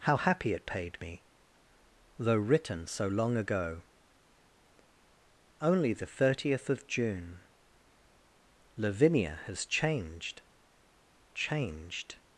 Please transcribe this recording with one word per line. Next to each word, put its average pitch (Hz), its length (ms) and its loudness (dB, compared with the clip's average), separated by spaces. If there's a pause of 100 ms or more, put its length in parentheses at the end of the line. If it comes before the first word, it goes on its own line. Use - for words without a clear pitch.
How 147 120 6
happy 175 340 2
it - 140 -4
paid 87 360 -6
me, 85 220 -10 (920)
though 113 240 2
written 104 460 0
so 101 220 -2
long 113 260 2
ago! 92 480 -2 (1800)
Only 156 320 4
the 95 140 -4
thirtieth 135 640 0
of 135 180 -2
June! 90 540 -2 (1400)
Lavinia 104 720 4
has 98 180 -8
changed, 90 760 -4 (920)
changed. 85 840 -6 (180)